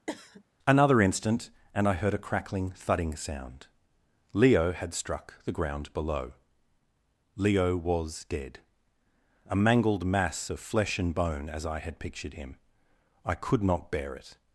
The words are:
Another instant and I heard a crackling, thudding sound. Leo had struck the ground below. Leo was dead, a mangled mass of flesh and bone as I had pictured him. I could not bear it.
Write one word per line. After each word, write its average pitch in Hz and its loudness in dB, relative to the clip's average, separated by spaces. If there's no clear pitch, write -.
Another 135 6
instant 107 2
and 101 2
I 101 4
heard 98 0
a 101 -4
crackling, 92 -4
thudding 85 -2
sound. 65 -10
Leo 95 4
had 92 -8
struck - -8
the - -4
ground 73 -4
below. 71 -4
Leo 95 2
was 82 -2
dead, 69 -8
a 95 -4
mangled 107 4
mass 92 0
of 85 -6
flesh - -2
and 87 0
bone 78 -2
as 78 -8
I 78 -4
had 78 -10
pictured - -10
him. 67 -14
I 87 0
could 110 0
not 90 0
bear 69 -4
it. - -18